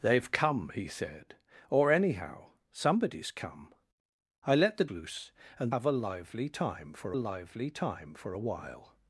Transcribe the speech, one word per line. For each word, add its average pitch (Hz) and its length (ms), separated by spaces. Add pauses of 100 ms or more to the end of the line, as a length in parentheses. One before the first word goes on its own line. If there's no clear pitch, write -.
"They've 120 300
come," 127 420
he 98 140
said, - 480 (340)
"or, 143 220
anyhow, 151 600 (180)
somebody's 165 580
come. - 420 (720)
I 139 140
let 196 220
the 185 120
loose, - 420 (260)
and 123 160
have 120 100
a 147 80
lively 110 560
time 82 460
for - 200
lively 113 560
time 78 460
for 95 180
a 92 80
while." 76 560 (140)